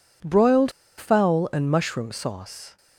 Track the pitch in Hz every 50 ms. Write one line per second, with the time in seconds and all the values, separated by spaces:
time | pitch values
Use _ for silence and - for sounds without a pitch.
0 | _ _ _ _ - 156 160 202 220 247 254 262 269 254 - _ _ _ _ -
1 | - - 220 208 202 180 165 160 175 - - 151 143 143 147 165 160 - - 131
2 | 113 113 107 - - 127 101 92 95 - - - - - _ _ _ _ _